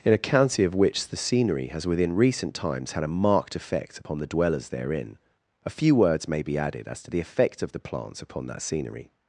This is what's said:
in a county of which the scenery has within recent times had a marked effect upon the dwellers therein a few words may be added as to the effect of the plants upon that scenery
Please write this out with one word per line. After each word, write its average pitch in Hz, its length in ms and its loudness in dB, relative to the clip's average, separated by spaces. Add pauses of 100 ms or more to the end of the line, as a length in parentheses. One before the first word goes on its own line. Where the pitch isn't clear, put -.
in 113 100 6
a - 160 0
county 131 340 4
of 87 100 2
which 95 360 2
the - 80 -8
scenery 95 500 0
has 80 180 -8
within 87 300 0
recent 117 400 2
times 65 380 -4
had 82 100 -2
a 76 40 -4
marked 95 480 2
effect - 440 -6
upon 76 220 -6
the 73 80 -4
dwellers 80 420 0
therein 62 480 -6 (480)
a 95 40 -4
few 151 240 2
words 87 320 4
may 76 160 -2
be 73 160 -2
added 71 300 -4
as - 160 -10
to - 80 -10
the 87 80 0
effect - 420 0
of 80 120 -6
the 76 120 -10
plants 57 360 -8
upon 65 260 -10
that 60 140 -10
scenery 60 500 -6 (160)